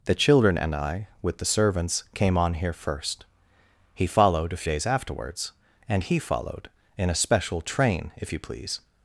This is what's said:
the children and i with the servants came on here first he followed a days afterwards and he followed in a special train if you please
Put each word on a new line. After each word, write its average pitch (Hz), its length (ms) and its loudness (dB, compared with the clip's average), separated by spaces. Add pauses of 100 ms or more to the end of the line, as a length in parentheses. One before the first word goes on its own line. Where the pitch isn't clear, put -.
the 92 100 2
children 113 420 6
and 78 160 -2
i 76 360 -6 (120)
with 87 160 -2
the - 80 -10
servants 87 600 0 (100)
came 92 200 2
on 87 200 2
here 82 180 -2
first - 520 -8 (680)
he 92 140 -2
followed 85 440 4
a 85 140 -8
days 76 200 -2
afterwards 78 680 -6 (340)
and 95 160 0
he 87 160 0
followed - 500 -6 (280)
in 95 100 0
a 87 60 0
special - 480 0
train 110 540 0
if - 160 -10
you 80 80 -6
please - 400 -10 (240)